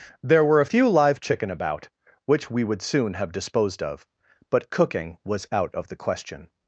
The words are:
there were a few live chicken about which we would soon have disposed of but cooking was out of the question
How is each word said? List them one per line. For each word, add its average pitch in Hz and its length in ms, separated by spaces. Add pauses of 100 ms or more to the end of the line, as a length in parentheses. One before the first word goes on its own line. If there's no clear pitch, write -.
(240)
there 156 220
were 151 160
a 139 40
few 247 260
live 147 320
chicken 107 300
about 80 380 (360)
which 147 260
we 120 140
would 104 180
soon 113 320
have 92 180
disposed 98 500
of 73 240 (440)
but - 200
cooking 85 540
was 101 260
out 98 240
of 90 120
the 92 100
question 90 520 (200)